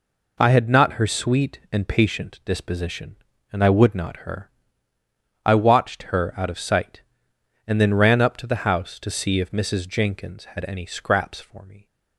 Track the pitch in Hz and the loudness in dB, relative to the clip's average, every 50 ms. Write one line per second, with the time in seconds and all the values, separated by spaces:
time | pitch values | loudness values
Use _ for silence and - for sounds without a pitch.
0 | _ _ _ _ _ _ _ _ 120 123 131 123 113 113 127 135 143 - - - | _ _ _ _ _ _ _ _ 4 6 6 4 4 4 4 4 4 4 2 -2
1 | 113 101 - - - 120 123 135 139 131 - - _ _ - 104 98 - - - | -2 -2 -2 -4 -2 0 0 0 0 -2 -6 -16 _ _ -4 -4 -2 0 2 2
2 | 110 101 - - - 98 - _ _ - 92 - - - 87 87 87 85 - - | 2 2 0 -8 -10 -12 -14 _ _ -6 -6 -6 -4 -8 -6 -6 -6 -8 -8 -12
3 | - - - _ _ _ _ _ _ _ - 101 101 98 98 104 120 110 101 95 | -14 -16 -18 _ _ _ _ _ _ _ -2 2 4 4 6 6 4 4 4 -2
4 | 82 87 - - - - 90 - - _ _ _ _ _ _ _ _ _ _ _ | -8 -8 -12 -14 -12 -12 -12 -12 -14 _ _ _ _ _ _ _ _ _ _ _
5 | _ _ _ _ _ _ _ _ _ 107 110 107 107 117 120 123 - - - _ | _ _ _ _ _ _ _ _ _ 2 2 4 4 4 4 4 2 -4 -16 _
6 | - - - 92 87 87 - - 92 87 87 - - - 110 90 - _ - _ | -10 -4 -4 -2 -2 -4 -6 -6 -6 -6 -6 -10 -4 -2 -2 -2 -2 _ -18 _
7 | _ _ _ _ _ _ _ _ _ _ _ _ _ - 107 107 107 101 101 101 | _ _ _ _ _ _ _ _ _ _ _ _ _ -4 0 2 2 2 4 4
8 | 104 110 120 120 120 120 - - - 117 123 - - 110 92 85 85 - - - | 4 4 4 4 2 0 -2 -6 -6 -6 -6 -4 -2 -2 -2 -2 -4 -10 -18 -12
9 | - 104 - - - 101 95 92 90 - - 104 104 - 104 95 90 92 - - | -12 -10 -8 -6 -4 -2 -2 -2 -2 -4 -4 -6 -4 -4 -6 -6 -6 -6 -4 -2
10 | 107 101 98 - - 95 90 104 - - - 98 92 92 98 92 87 - - - | -2 -2 -4 -8 -12 -16 -16 -18 -20 -14 -12 -10 -10 -8 -10 -12 -12 -12 -14 -14
11 | _ - 104 98 - - - - - _ - 95 98 95 98 101 104 _ _ _ | _ 0 0 0 0 -4 -14 -20 -20 _ -20 -20 -20 -20 -20 -20 _ _ _ _
12 | _ _ _ | _ _ _